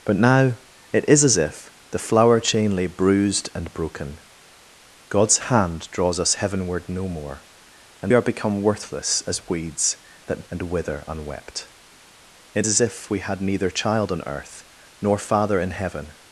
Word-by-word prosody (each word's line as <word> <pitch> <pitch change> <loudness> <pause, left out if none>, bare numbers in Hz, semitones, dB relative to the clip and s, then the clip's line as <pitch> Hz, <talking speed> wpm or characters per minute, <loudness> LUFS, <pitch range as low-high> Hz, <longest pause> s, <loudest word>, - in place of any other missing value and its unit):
But 105 - +2
now 130 +1 +5 0.3
it - - +1
is 150 0 +8
as 135 -8 +6
if - - -3 0.2
the - - -4
flower 115 +1 +5
chain 110 -3 +1
lay 90 0 -1
bruised 100 +2 +1
and 85 -3 -9
broken. 75 -1 -9 0.9
God's 105 +1 +5
hand 95 - 0
draws 90 0 -1
us - - +4
heavenward 95 -3 -4
no 90 +1 -6
more, 75 -6 -11 0.6
and - - 0
are 120 - +7
become 105 -4 -2
worthless 105 0 0
as - - -4
weeds 80 -4 0 0.3
that - - -7
and 90 +1 -7
wither 90 0 -5
unwept. 75 -2 -10 0.9
It 105 +1 +1
as 110 +1 +5
if 120 -2 -2
we 100 -2 -2
had 95 0 -6
neither 95 -1 -2
child 105 +1 -1
on 85 - -5
earth - - -11 0.4
nor 105 0 +1
Father 105 0 0
in 90 +2 -3
heaven. 80 -6 -8
100 Hz, 160 wpm, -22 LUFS, 90-105 Hz, 0.9 s, is